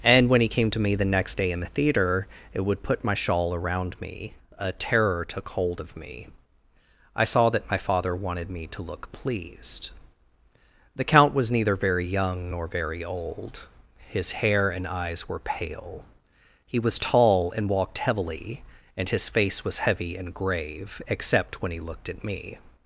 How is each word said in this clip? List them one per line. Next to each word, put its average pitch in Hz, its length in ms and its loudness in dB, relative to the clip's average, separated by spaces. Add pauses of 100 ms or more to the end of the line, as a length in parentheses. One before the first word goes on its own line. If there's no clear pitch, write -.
And 123 260 8
when 123 120 6
he 113 60 4
came 113 240 2
to 113 80 -2
me 101 160 2
the 101 100 2
next 95 300 2
day 92 160 0
in 87 80 -4
the 87 80 -6
theater 95 600 0 (260)
it - 80 -2
would 98 220 -2
put - 200 -2
my 104 100 0
shawl 87 400 0
around 90 480 -4
me, 85 320 -10 (240)
a 95 140 -4
terror 95 540 0
took - 240 -8
hold 87 300 -2
of 85 160 -12
me; - 320 -14 (880)
I 113 80 2
saw 117 260 4
that 113 200 -2
my 101 80 0
father 92 400 0
wanted 90 360 -6
me 82 180 -8
to - 140 -8
look 82 280 -10
pleased. - 800 -6 (1040)
The 131 100 -4
Count 147 280 8
was 123 180 2
neither 107 240 4
very 90 320 0
young 90 460 -2
nor 85 160 -4
very 82 360 -6
old; 87 640 -8 (400)
his - 260 0
hair 101 360 2
and 92 180 -4
eyes 85 420 -4
were 85 100 -6
pale; - 680 -8 (600)
he 123 120 -2
was 113 200 2
tall 98 540 4
and 104 160 -2
walked 95 300 -2
heavily, 101 640 -4 (340)
and 92 120 -4
his - 200 4
face 101 340 2
was - 160 0
heavy 90 380 -2
and 90 160 -10
grave 85 720 -6
except - 540 2
when 92 100 -4
he 82 80 -6
looked 82 300 -10
at - 160 -10
me. 98 340 -8 (260)